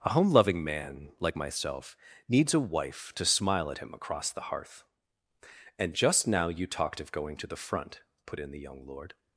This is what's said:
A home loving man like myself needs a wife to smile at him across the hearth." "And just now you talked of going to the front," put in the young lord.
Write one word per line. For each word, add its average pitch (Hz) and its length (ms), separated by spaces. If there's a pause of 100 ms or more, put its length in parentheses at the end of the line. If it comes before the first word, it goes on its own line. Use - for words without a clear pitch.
A - 100
home 180 200
loving 95 300
man 73 460 (100)
like 82 180
myself 71 600 (320)
needs 143 240
a 160 60
wife 80 560
to 90 100
smile 92 440
at 67 100
him - 160
across - 360
the - 240
hearth." - 300 (920)
"And 90 160
just 131 360
now 90 200
you 85 200
talked - 320
of 76 100
going 76 280
to - 100
the - 80
front," - 460 (220)
put - 140
in 71 140
the 71 80
young 67 260
lord. 69 300 (220)